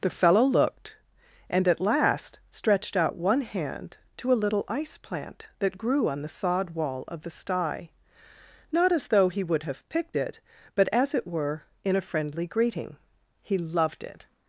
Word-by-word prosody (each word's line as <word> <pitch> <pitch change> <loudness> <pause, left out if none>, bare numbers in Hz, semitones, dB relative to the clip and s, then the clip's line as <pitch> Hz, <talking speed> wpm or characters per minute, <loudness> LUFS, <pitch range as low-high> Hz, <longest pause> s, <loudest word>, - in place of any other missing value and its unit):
The 185 - +2
fellow 180 +6 +6
looked, 265 0 +2 0.5
and 185 +1 +2
at 175 -2 +4
last 220 - +2
stretched 205 -2 +1
out 165 -3 +2
one 200 +10 +2
hand 245 - -6 0.2
to 255 0 +2
a - - +6
little 210 -2 0
ice 295 +8 -4
plant 445 - -9
that 195 -2 0
grew 255 - +1
on 140 0 -4
the 150 - -6
sod 180 +1 -1
wall 150 -6 -3
of 170 -2 -9
the 170 - -8
sty; 170 -2 -3 0.8
not 350 +3 +4
as 330 -6 +1
though 195 -4 +6
he 195 +2 -3
would 165 -4 0
have 135 -4 -7
picked 330 0 -2
it, - - -2 0.4
but 195 -2 +5
as 260 +5 +3
it 230 - 0
were 155 -3 -3 0.2
in 190 -1 +2
a 195 - +2
friendly 165 -1 -3
greeting. 230 +5 -1 0.4
He 195 - -1
loved 165 -2 -1
it. - - -13
190 Hz, 180 wpm, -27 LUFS, 165-230 Hz, 0.8 s, fellow